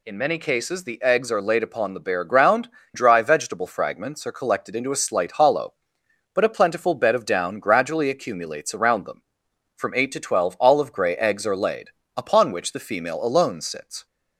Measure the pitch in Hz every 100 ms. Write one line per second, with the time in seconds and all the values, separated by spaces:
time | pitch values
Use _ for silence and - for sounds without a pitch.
0 | - 101 139 165 156 120 - 180 180 117
1 | 127 123 123 107 98 113 110 117 98 92
2 | 87 90 85 127 156 220 233 _ _ -
3 | 123 117 110 156 - 90 90 - 78 78
4 | 131 151 120 - 131 98 - 110 127 139
5 | - 101 87 - 147 90 53 _ _ _
6 | _ _ _ - 220 220 180 170 180 139
7 | 117 120 110 98 87 104 95 113 131 160
8 | 139 135 - 92 82 73 - 101 117 110
9 | - - _ _ _ _ _ _ 120 123
10 | 135 156 - 101 90 - 123 147 135 -
11 | 87 87 110 101 104 95 98 64 - _
12 | _ - - 214 175 87 - 135 - 95
13 | 82 80 117 151 156 82 - - - -
14 | _ _ _